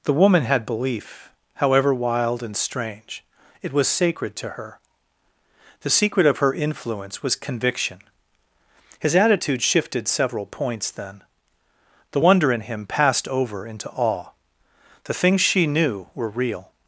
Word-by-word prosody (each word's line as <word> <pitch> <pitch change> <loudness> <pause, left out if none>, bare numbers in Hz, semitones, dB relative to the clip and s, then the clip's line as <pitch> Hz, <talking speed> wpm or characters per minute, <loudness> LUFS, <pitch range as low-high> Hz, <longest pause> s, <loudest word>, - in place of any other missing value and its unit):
The 145 - +1
woman 180 +2 +5
had 135 -5 +1
belief; 120 -1 -6 0.3
however 135 0 +3
wild 120 -1 -1
and 105 -4 -6
strange, 110 -3 -5 0.4
it - - -7
was 140 -1 +2
sacred 175 -2 0
to - - -6
her. - - -13 1.0
The - - -3
secret 210 -4 +4
of 145 - +4
her 135 -1 +2
influence 115 -10 -5
was 135 -3 +1
conviction. 125 -2 -3 1.0
His - - 0
attitude 190 - +3
shifted 130 - +1
several 125 -7 0
points 115 -5 -4
then. 100 0 -12 0.9
The 140 - +1
wonder 170 -5 +5
in 115 - -2
him 105 -1 -9
passed 140 +2 +2
over 120 -7 -4
into 110 -3 -10
awe. - - -2 0.8
The - - -4
things 185 +1 +3
she 180 -4 +4
knew 145 - 0
were 115 -3 -4
real. 120 +1 -5
130 Hz, 140 wpm, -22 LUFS, 115-150 Hz, 1.0 s, woman